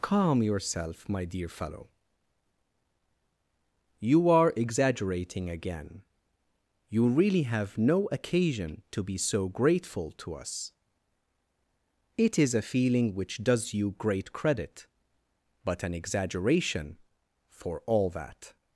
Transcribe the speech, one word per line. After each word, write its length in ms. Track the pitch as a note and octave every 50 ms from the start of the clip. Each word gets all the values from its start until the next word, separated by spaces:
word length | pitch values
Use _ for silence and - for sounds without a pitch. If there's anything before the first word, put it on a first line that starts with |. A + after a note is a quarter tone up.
"Calm 400 | - - G3 G#3 G3 E3+ C#3 B2
yourself, 680 | A2 G#2+ G#2 G2 - - - F2+ E2 D#2+ D#2+ - -
my 180 | - G2+ F#2+ F#2
dear 220 | E2+ F#2 F#2 F2
fellow. 440 | E2 - - F2+ D2+ - - - - _ _ _ _ _ _ _ _ _ _ _ _ _ _ _ _ _ _ _ _ _ _ _ _ _ _ _ _ _ _ _ _ _ _ _ _ _ _ _ _ _ _
You 300 | G#2+ A2+ C#3+ E3 F3 F3
are 220 | E3+ E3 E3 E3 -
exaggerating 880 | - A#2+ A#2 A2 C3+ C3+ C3 B2+ - G#2 F#2+ F#2 F2+ F2+ - - G2 F#2
again; 540 | F2 E2+ E2 - F#2 F2 D#2+ D2+ - - G2 - _ _ _ _ _ _ _ _ _ _ _ _ _ _ _ _ _
you 180 | G#2 A2+ A#2
really 360 | A#2+ B2 D3 F#3+ G#3 F#3+ F3+ D3
have 340 | A#2 A#2 A2 G#2 G2+ -
no 300 | G#2+ A2 B2+ E3 F#3+ G3+ -
occasion 720 | C#3 - - - - F3 F3+ E3 C3 G#2+ F2 D#2 D#2 - _ _
to 140 | - A#2 F#2+
be 120 | G2 F#2+
so 320 | F#2 - - - G#2 F#2+
grateful 640 | F#2+ F#2 - A#2+ D3+ F3 F3+ - - - G2+ E2 D#2 -
to 200 | - - E2+ D#2+
us. 380 | C2 B1+ - - - - - _ _ _ _ _ _ _ _ _ _ _ _ _ _ _ _ _ _ _ _ _ _ _ _ _ _ _ _ _
It 220 | - A3+ A3 - -
is 160 | D3+ B2+ A#2
a 120 | A2 G2+
feeling 460 | - - B2+ B2+ B2+ B2 B2 A#2+ A2+ F#2
which 300 | F#2+ F#2 - - - G#2
does 320 | B2+ B2 A2+ - - -
you 160 | G#2 G2+ G2+ F#2+ _
great 340 | - G#2+ G2 F#2+ - - -
credit, 540 | - - D#3 C#3+ - D#2 - _ - - _ _ _ _ _ _ _ _ _ _ _ _ _ _ _ _
but 200 | G2 F2 - -
an 100 | F2+ F2
exaggeration, 1040 | E2+ E2+ - - G2+ F#2+ F2 - F2+ F2+ A2+ D#3 F#3 E3 - - F2 D2+ D2 F2 - - _ _ _ _ _ _ _ _
for 340 | _ - - - F#2 E2 - _
all 240 | - A2+ G#2+ G2 F#2
that." 460 | F2 F2 C#2+ B1+ - _ - - _ _ _ _ _